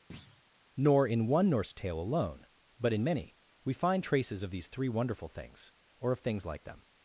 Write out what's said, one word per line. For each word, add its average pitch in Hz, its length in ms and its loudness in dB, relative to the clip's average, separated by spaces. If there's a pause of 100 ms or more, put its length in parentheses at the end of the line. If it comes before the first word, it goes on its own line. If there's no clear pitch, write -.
(760)
Nor 139 300 6
in 113 200 2
one 170 240 4
Norse 120 240 0
tale 85 260 -4
alone, 92 460 -4 (320)
but 117 140 0
in 104 100 2
many, 139 320 -2 (300)
we 135 100 0
find 185 300 0
traces 117 400 0
of 90 80 -8
these 92 160 -6
three 131 200 -4
wonderful 117 400 -2
things, - 440 -14 (260)
or 123 140 0
of 123 80 -2
things 104 260 -2
like 76 160 -6
them. - 220 -16 (200)